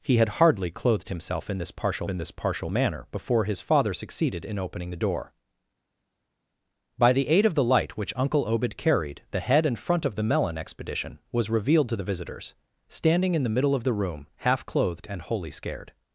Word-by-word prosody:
He 125 - +3
had 115 -1 +5
hardly 100 - +4
clothed 115 +4 0
himself 85 -4 -3
in 95 - -3
this 85 - -4
partial - - -3
in 90 -2 -3
this 80 - -5
partial - - -3
manner - - 0
before 115 -4 0
his 105 -2 -1
father - - +3
succeeded 85 - -1
in 105 -2 -5
opening 90 -1 -6
the 90 - -7
door. - - -2 1.7
By 120 +1 +7
the 135 +1 +1
aid 180 +8 +5
of 215 -7 +3
the 140 - +4
light 125 -2 +2
which 105 - -3
uncle 135 +2 +1
Obed 115 +2 -1
carried, 80 - 0
the - - -2
head 150 +5 +4
and 120 -7 0
front 175 - 0
of - - -1
the 110 - -1
melon 85 -6 +1
expedition 80 - -6
was 115 -2 0
revealed 120 +5 +3
to 115 - 0
the 100 - -4
visitors, 90 -3 -5 0.3
standing 175 +3 +3
in 155 -5 +1
the 120 - 0
middle 140 +5 +2
of 120 - -3
the 125 - +2
room, 90 -9 -4
half - - +1
clothed 85 -1 -1
and 90 -5 -7
wholly 90 -8 -4
scared. - - -5
115 Hz, 205 wpm, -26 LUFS, 95-135 Hz, 1.7 s, By